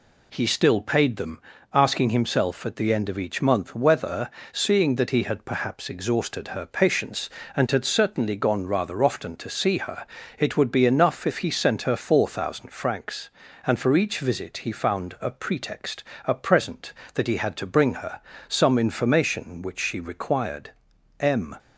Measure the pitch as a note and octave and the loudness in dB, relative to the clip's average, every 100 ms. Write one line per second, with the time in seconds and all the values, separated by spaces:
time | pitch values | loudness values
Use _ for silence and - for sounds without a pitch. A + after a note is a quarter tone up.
0 | _ _ _ - A#2 - E3 G#2+ - D3 | _ _ _ -4 -2 4 4 4 2 2
1 | C#3+ G#2 E2 D#2+ - - _ C#3 C#3 - | 2 0 -8 -10 -18 -20 _ 4 4 4
2 | B2 A#2+ A#2 C3 F#2 - A2 - A2 G#2+ | 2 2 2 2 0 -2 -8 -2 0 0
3 | G2+ G2 F2+ - C3+ A#2 F2 A#2 C#3 D#3 | 0 -4 -6 0 2 2 0 0 2 2
4 | F2+ F2+ B2 - - - - G3+ D#3+ B2+ | 0 -4 -6 -10 -10 -4 2 4 4 2
5 | B2 B2 G2 G#2+ - F#2+ G2 - - F2+ | 2 2 0 -4 -4 -6 -6 -8 -10 -6
6 | G2+ A#2 - - E2 F2+ E2+ - F#3+ - | 0 0 -2 -8 -8 -10 -8 0 2 2
7 | - - - - - - B2+ C3+ - - | -6 -10 -10 -14 -8 0 2 2 2 2
8 | G#3+ - G#2+ G#2 A#2+ G#2 F#2 G2 F2 F#2 | 2 0 -2 0 0 0 0 -2 -2 2
9 | C#3 - F#2 E2 - - F#3+ F3+ - F#2 | 0 0 -10 -10 -10 -2 0 0 -4 -10
10 | - - - - D3 D3+ C3 C3 B2 C3+ | -14 -18 -20 -2 0 4 4 6 4 6
11 | E3+ - D#3+ - E3+ - C#3+ A2 - A#2 | 4 4 -6 -2 -4 0 0 0 -2 -2
12 | - D#3 G2 - D#2 D#2 - - B2+ G2+ | 2 2 4 -2 -6 -6 -14 -6 -4 -4
13 | - - - _ - - - A#2+ C3 D3+ | -8 -12 -14 _ -20 -8 -2 2 4 4
14 | G#3 - C3 G#2 E2+ - A#2 G#2+ A#2+ G2 | 2 -2 -2 -2 -6 -8 -8 -2 0 0
15 | F2+ - B2 - - E3 - - - - | -4 -6 -8 -6 -6 -4 -6 -10 -10 -12
16 | - - - B2+ - E3+ - - - - | -14 -8 -4 -4 2 2 2 -12 -16 -18
17 | - - A#2 G#2 G#2+ - F#2+ D3+ C#3 - | -8 -4 -2 -2 -4 -6 -2 2 2 0
18 | - - - - - - C#3+ B2+ A2+ - | -10 -14 -18 -20 -8 2 4 4 2 0
19 | A#2+ D#3 C#3 - D#2+ F2 - - - F2+ | 2 2 2 -4 -8 -10 -10 -6 -6 -6
20 | E2+ - - C#3 G#2 D2 - _ _ _ | -10 -10 -4 -2 -2 -8 -12 _ _ _
21 | _ _ C#3+ B2+ D#2 - _ | _ _ 0 0 -2 -12 _